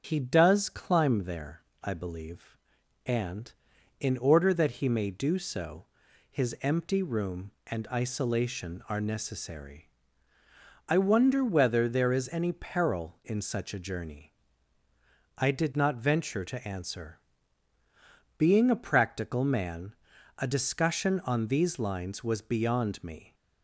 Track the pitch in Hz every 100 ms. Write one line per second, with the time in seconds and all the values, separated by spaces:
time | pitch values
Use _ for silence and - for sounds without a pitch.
0 | - 156 127 160 175 202 196 - - 175
1 | 147 110 90 85 76 78 _ _ - 87
2 | 87 82 80 87 - _ _ _ _ _
3 | - 120 90 95 120 _ _ _ _ _
4 | 135 127 131 165 185 170 151 - 135 113
5 | 101 95 139 185 - - 80 82 - _
6 | _ _ _ - 123 - 139 165 - 196
7 | 180 110 98 90 95 _ - 113 110 120
8 | 123 - 123 117 120 - 85 85 - 104
9 | 104 110 - 101 - 80 71 73 _ _
10 | _ _ _ _ _ - - - - 175
11 | 196 220 262 269 254 160 127 117 117 123
12 | 127 131 120 170 175 170 - 180 165 90
13 | 82 - - 107 - 104 92 101 90 90
14 | 82 71 73 _ _ _ _ _ _ _
15 | _ _ _ - 135 135 156 143 143 123
16 | 131 156 - 101 87 123 104 95 87 95
17 | 78 - _ _ _ _ _ _ _ _
18 | - - _ _ 160 208 247 247 - 135
19 | 113 - 110 127 139 123 90 82 95 -
20 | _ - - - 131 135 - - 165 -
21 | 190 190 - 120 110 135 175 - 104 95
22 | 90 98 117 110 - 117 117 123 110 98
23 | 85 78 - _ _ _